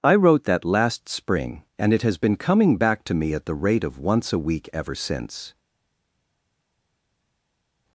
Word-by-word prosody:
I 190 - +7
wrote 170 -7 +5
that 90 -4 0
last 115 +6 0
spring, - - -4 0.2
and 105 +1 +2
it 110 - +2
has 110 -6 0
been 105 +6 +1
coming 190 - +3
back 110 -1 +1
to - - -5
me 80 -2 -1
at 75 - -8
the 85 - -4
rate 100 +8 0
of 65 -3 -6
once 105 +10 -1
a 90 - +1
week 80 -1 -4
ever - - -7
since." - - -7
105 Hz, 165 wpm, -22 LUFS, 80-115 Hz, 0.2 s, I